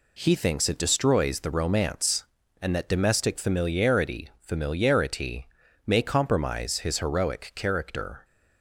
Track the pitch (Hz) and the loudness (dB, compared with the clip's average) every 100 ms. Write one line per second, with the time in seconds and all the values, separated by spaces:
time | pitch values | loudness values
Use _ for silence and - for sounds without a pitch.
0 | _ - 160 175 92 73 - - 87 - | _ -2 2 4 2 0 -2 0 0 2
1 | 131 120 71 67 82 80 82 104 87 - | 4 4 2 -2 -2 0 2 2 0 -2
2 | - - - _ _ _ 92 90 - 92 | -4 -4 -6 _ _ _ -2 -2 0 2
3 | 101 110 110 - 104 92 87 85 120 117 | 2 2 0 -2 -2 0 0 2 2 2
4 | 76 60 - _ - 82 73 82 120 131 | 0 -6 -12 _ -6 -4 -2 0 2 2
5 | 69 - 65 60 - _ _ _ - 101 | 0 -4 -6 -8 -14 _ _ _ 0 0
6 | - 139 139 92 67 58 60 - 85 - | 2 0 2 2 0 -4 -6 -4 -4 -2
7 | 76 82 87 60 - - 101 95 - - | -2 0 -2 -4 -12 -6 -2 -2 -4 -8
8 | 52 - _ _ _ _ | -10 -14 _ _ _ _